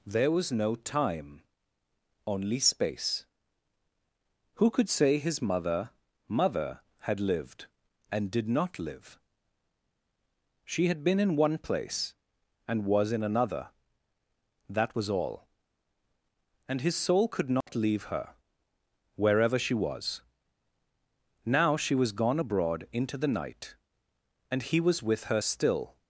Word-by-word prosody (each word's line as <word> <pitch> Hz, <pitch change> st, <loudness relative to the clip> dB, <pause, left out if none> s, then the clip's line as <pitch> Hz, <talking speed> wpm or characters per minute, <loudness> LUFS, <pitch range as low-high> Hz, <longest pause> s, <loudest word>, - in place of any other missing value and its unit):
There 115 Hz, +8 st, +2 dB
was 175 Hz, -2 st, +1 dB
no 110 Hz, -2 st, +1 dB
Time, 85 Hz, -, -3 dB, 0.8 s
only 100 Hz, +2 st, -2 dB
Space. 135 Hz, -, +2 dB, 1.3 s
Who 225 Hz, +2 st, +5 dB
could 240 Hz, -4 st, +2 dB
say 145 Hz, 0 st, +4 dB
his 150 Hz, -2 st, -2 dB
mother 85 Hz, -4 st, -1 dB, 0.4 s
mother -, -, 0 dB, 0.2 s
had 105 Hz, -2 st, -2 dB
lived 100 Hz, -1 st, -3 dB, 0.4 s
and 105 Hz, -2 st, -2 dB
did 115 Hz, -1 st, -1 dB
not 180 Hz, -, 0 dB
live? 80 Hz, -4 st, -10 dB, 1.5 s
She 175 Hz, +2 st, +1 dB
had 175 Hz, -4 st, -1 dB
been 185 Hz, +4 st, +4 dB
in 200 Hz, -5 st, +3 dB
one 155 Hz, +1 st, +3 dB
place, -, -, -3 dB, 0.5 s
and 110 Hz, -3 st, -2 dB
was 105 Hz, +1 st, +3 dB
in 115 Hz, -2 st, 0 dB
another; 110 Hz, +1 st, -1 dB, 1.0 s
that 110 Hz, +4 st, -1 dB
was 110 Hz, -3 st, -1 dB
all. 100 Hz, -2 st, -3 dB, 1.2 s
And 130 Hz, 0 st, -3 dB
his 170 Hz, +3 st, +1 dB
soul 180 Hz, +5 st, +4 dB
could 140 Hz, -, -3 dB
not 130 Hz, 0 st, -1 dB
leave 110 Hz, -3 st, 0 dB
her, -, -, -6 dB, 0.8 s
wherever 110 Hz, +4 st, +4 dB
she 125 Hz, 0 st, 0 dB
was. 110 Hz, -, -3 dB, 1.2 s
Now 145 Hz, +5 st, +4 dB
she 150 Hz, -, 0 dB
was 130 Hz, -4 st, +3 dB
gone 115 Hz, +8 st, +1 dB
abroad 95 Hz, -, -1 dB
into 130 Hz, +3 st, -2 dB
the 150 Hz, +1 st, 0 dB
night, 70 Hz, -4 st, -7 dB, 0.7 s
and 130 Hz, 0 st, -2 dB
he 160 Hz, -, +2 dB
was 170 Hz, -4 st, +2 dB
with 110 Hz, 0 st, 0 dB
her 110 Hz, -1 st, 0 dB
still. -, -, 0 dB
120 Hz, 125 wpm, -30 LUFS, 105-150 Hz, 1.5 s, Who